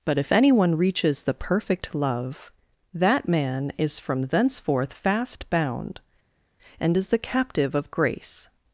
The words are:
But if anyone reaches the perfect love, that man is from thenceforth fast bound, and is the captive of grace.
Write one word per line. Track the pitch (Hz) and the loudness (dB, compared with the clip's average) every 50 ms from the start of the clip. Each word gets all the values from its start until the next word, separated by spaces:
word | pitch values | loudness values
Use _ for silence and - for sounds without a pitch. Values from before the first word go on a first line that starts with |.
| _ | _
But | 165 143 | 0 0
if | 151 143 - | 0 0 2
anyone | 185 220 262 285 262 220 185 175 165 | 4 6 6 6 6 6 4 4 2
reaches | 156 180 190 185 - - 156 143 - - | 2 2 0 0 2 0 0 0 0 -2
the | - 131 | -4 -4
perfect | _ - - 180 214 - - 185 180 - - - | _ -2 -2 -2 -2 0 -2 -2 -2 -2 -8 -4
love, | 147 143 135 123 120 123 131 143 - - - _ _ _ _ _ _ _ _ - | -2 -2 0 -2 -2 -4 -6 -10 -12 -16 -20 _ _ _ _ _ _ _ _ -2
that | 165 180 196 247 285 - | 0 2 2 2 2 2
man | - 170 160 139 131 131 135 139 143 - | 2 2 2 2 0 -2 -2 -4 -6 -2
is | - 156 147 - - | -2 -2 -2 -2 -4
from | - - 135 131 131 | -4 -2 -2 -2 0
thenceforth | 131 - 180 240 262 - - - - 143 127 127 - - | 0 2 2 2 2 0 -2 -2 0 0 0 0 -4 -8
fast | - - 196 202 220 247 - - - - - | -4 -2 -2 -2 -2 -4 -6 -10 -12 -6 -2
bound, | - 165 156 135 117 - - - - - _ _ _ _ _ _ _ _ _ _ _ _ _ - - - | -2 0 0 -2 -4 -6 -8 -10 -12 -14 _ _ _ _ _ _ _ _ _ _ _ _ _ -20 -10 -4
and | - 165 170 | -2 0 0
is | 185 190 - | 0 0 0
the | - | -2
captive | 226 - - - 254 254 - - 151 139 135 151 | -2 -2 -2 -2 -2 -2 -2 0 -2 -2 0 -2
of | 143 147 - | -4 -4 -4
grace. | - - 156 123 - - - - - - - - _ _ _ _ | -2 0 0 0 -2 -6 -12 -12 -12 -12 -14 -16 _ _ _ _